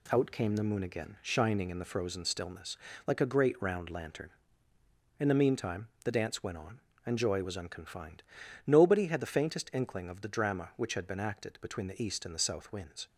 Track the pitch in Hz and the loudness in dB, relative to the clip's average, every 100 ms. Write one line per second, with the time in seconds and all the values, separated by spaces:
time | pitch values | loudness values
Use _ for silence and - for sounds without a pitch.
0 | - 120 - - 110 107 107 104 92 85 | 2 2 2 0 2 2 0 0 -2 -6
1 | 80 101 - - 110 101 90 90 90 101 | -10 -12 -2 2 4 2 -2 -6 -4 -4
2 | 90 90 85 - 90 90 - - - - | -2 -4 -4 -4 -6 -8 -12 -12 -14 -8
3 | - 135 135 135 131 - 98 90 85 85 | -2 0 2 4 4 2 -2 -2 -6 -8
4 | 80 - 78 _ _ _ _ _ _ _ | -10 -12 -16 _ _ _ _ _ _ _
5 | _ _ 143 139 139 131 92 90 113 _ | _ _ 4 6 6 4 -2 -6 -10 _
6 | - 117 107 - 101 85 78 120 _ _ | 0 0 0 -4 -6 -8 -12 -18 _ _
7 | - 117 117 98 92 92 87 - 82 92 | -4 0 2 2 0 -6 -8 -12 -12 -12
8 | 78 80 _ - - - - 147 175 208 | -12 -16 _ -18 -18 -10 6 8 10 8
9 | 180 156 123 147 156 - - 127 127 95 | 4 -2 0 2 2 -2 -4 -4 -2 -4
10 | 90 92 104 117 107 95 85 - 117 - | -8 -10 -6 0 0 0 -6 -6 -4 -4
11 | 90 95 104 101 - - - - 95 95 | -4 -4 -4 -6 -14 -12 -8 -6 -6 -6
12 | 107 - 95 82 - 80 - 104 82 - | -6 -6 -8 -4 -4 -4 -8 -12 -12 -14
13 | - | -14